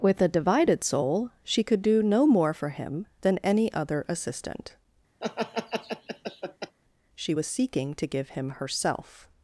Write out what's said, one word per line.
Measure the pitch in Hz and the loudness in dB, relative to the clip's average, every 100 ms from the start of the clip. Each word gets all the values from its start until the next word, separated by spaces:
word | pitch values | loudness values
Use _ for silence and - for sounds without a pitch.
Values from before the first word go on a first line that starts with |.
With | 196 190 | 4 4
a | 180 | 4
divided | 170 165 247 320 175 | 4 2 4 4 2
soul | - 135 135 180 240 _ | 0 0 0 0 -4 _
she | - - | -4 -2
could | 214 208 | 2 2
do | 214 220 | 4 4
no | 214 214 | 4 4
more | 294 214 156 | 6 6 4
for | 156 147 | 0 -8
him | 139 123 147 214 _ | -6 -8 -8 -10 _
than | 190 190 | 0 2
any | 196 208 226 | 2 2 2
other | - 151 147 - | -2 -2 -4 -2
assistant. | 165 - - - - - - _ _ _ _ - - - 226 - 220 - 220 - - 214 - - - - _ _ _ _ - | -6 -6 -8 -10 -10 -14 -20 _ _ _ _ -8 -6 -4 -6 -6 -10 -8 -12 -12 -12 -12 -12 -14 -12 -16 _ _ _ _ -10
She | - | -4
was | 156 156 | -2 -2
seeking | - 262 143 135 | -2 -2 -2 -4
to | 151 156 | -6 -4
give | 135 135 | -4 -4
him | - 135 | -6 -8
herself. | - 135 - 170 - - - - _ | -6 -8 -2 -2 -2 -10 -20 -20 _